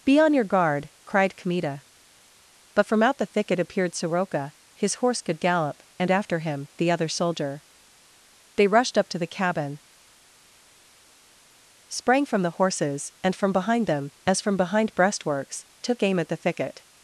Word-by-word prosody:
"Be 275 +2 +6
on 315 -1 +7
your 260 -4 +4
guard!" 160 -7 +1 0.2
cried 195 -2 +2
Kmita. 160 -6 -4 0.9
But 205 -1 +4
from 220 -1 +3
out 265 +4 +3
the 220 - -1
thicket 190 -2 -1
appeared 175 +1 -1
Soroka, 170 -5 -2 0.2
his 205 -2 -1
horse 250 -3 0
could 170 -3 -4
gallop, 175 -5 0 0.2
and 180 0 0
after 185 -2 +1
him 145 -3 -6
the 170 0 +1
other 170 -1 +1
soldier. 155 -4 -3 0.9
They 205 -3 +6
rushed 230 +3 +4
up 200 -1 +3
to 190 -4 -5
the 170 - -3
cabin, 165 -6 -3 2.1
sprang 265 +4 +3
from 215 -8 0
the 170 - 0
horses, 165 -6 -1
and 185 -1 +2
from 200 -2 +1
behind 220 +3 +1
them, 145 -3 -2
as 185 0 +3
from 205 -2 0
behind 210 +4 +1
breastworks, 160 -7 0 0.2
took 245 -1 -2
aim 190 -4 +3
at 160 - -3
the 170 - -3
thicket. 170 +1 -4
180 Hz, 160 wpm, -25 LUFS, 165-210 Hz, 2.1 s, on